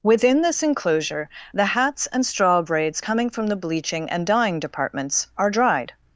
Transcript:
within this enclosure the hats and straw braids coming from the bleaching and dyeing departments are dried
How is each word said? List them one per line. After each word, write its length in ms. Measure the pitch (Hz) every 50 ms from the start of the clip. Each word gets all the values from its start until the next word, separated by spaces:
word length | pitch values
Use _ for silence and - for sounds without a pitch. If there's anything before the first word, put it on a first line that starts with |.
| -
within 380 | 208 226 220 247 254 262 302
this 220 | 330 339 311 - 311
enclosure 640 | 302 285 - - 180 156 160 151 - 156 151 151 - - - - - -
the 120 | 190 202
hats 420 | 202 - 233 254 285 285 - -
and 180 | - - 254 262
straw 360 | - - - 202 180 180 175
braids 400 | 170 151 165 156 156 156 151 -
coming 320 | - - 220 226 240 240
from 160 | - 233 220
the 100 | 214 208
bleaching 540 | 190 180 165 165 160 156 - 170 160 160 -
and 160 | - 175 175
dyeing 320 | 185 208 240 233 208 175 160
departments 680 | 151 147 - - 135 - - 143 135 139 - - - _ _ -
are 100 | 196 208
dried 420 | 202 226 254 240 170 135 120 - - _ _ _ _